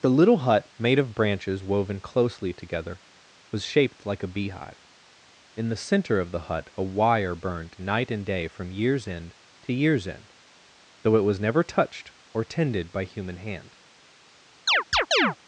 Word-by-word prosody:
The 135 - +4
little 170 - +8
hut, 125 - +2
made 120 +4 +4
of 135 -6 +2
branches 100 -3 -1
woven 100 +1 -1
closely 115 -4 -1
together, - - -8 0.5
was 110 -2 -4
shaped 140 -4 +2
like 100 -2 -5
a - - -3
beehive. 100 +1 -8 0.7
In 115 +1 -4
the 115 - -2
center 170 - +1
of 90 -1 -4
the 85 -2 -7
hut - - -5
a - - -5
wire 100 -1 +2
burned 85 -1 -8
night 105 +7 -1
and 105 -4 -4
day 90 -5 -2
from 90 +2 -11
year's 115 +5 0
end 85 -2 -10 0.3
to - - -4
year's 145 +1 +2
end, - - -12 0.7
though 110 0 +6
it 105 - +3
was 100 -2 +2
never 110 +10 +3
touched 170 - -2 0.2
or 110 - -1
tended 115 - -2
by 95 0 -3
human 90 -1 -10
hand. 95 -5 -11
105 Hz, 165 wpm, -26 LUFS, 95-120 Hz, 0.7 s, little